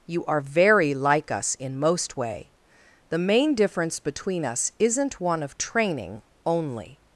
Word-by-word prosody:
You 170 0 -5
are 150 -1 0
very 170 +2 +5
like 145 +2 +2
us - - -1
in 135 0 -9
most 165 +3 0
way: - - -7 0.6
the 165 - -1
main 235 - +3
difference 190 -7 0
between 165 +3 -5
us 120 0 0
isn't 250 +5 +1
one 170 -3 -1
of 140 - -11
training 145 - -2 0.2
only. 145 -6 -4
165 Hz, 150 wpm, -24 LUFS, 145-195 Hz, 0.6 s, very